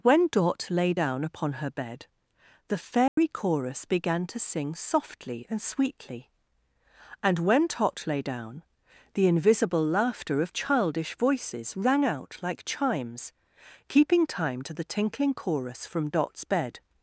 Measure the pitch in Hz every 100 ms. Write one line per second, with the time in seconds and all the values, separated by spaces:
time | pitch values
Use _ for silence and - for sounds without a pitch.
0 | 240 311 349 208 170 - - 175 180 175
1 | 147 131 156 - 151 131 143 - 120 127
2 | - _ _ _ _ _ _ 202 - 240
3 | 262 - 320 - 190 156 127 139 - 180
4 | 170 170 180 233 - 170 143 160 - 311
5 | - - - 120 - 214 - - 269 -
6 | - 123 - _ _ _ _ _ _ _
7 | - - 196 170 170 254 330 - 214 -
8 | - 143 135 123 113 135 _ _ _ -
9 | _ - 190 170 175 226 190 165 156 180
10 | 247 - - 143 175 - - 277 180 156
11 | 165 - 247 269 - 120 113 190 220 285
12 | 269 143 - - 180 - - - 277 170
13 | 120 120 - _ _ _ - - _ 285
14 | 294 349 320 - 156 127 139 156 165 -
15 | 208 - 185 - - 151 127 123 - 170
16 | 151 165 147 - - 180 127 - _ _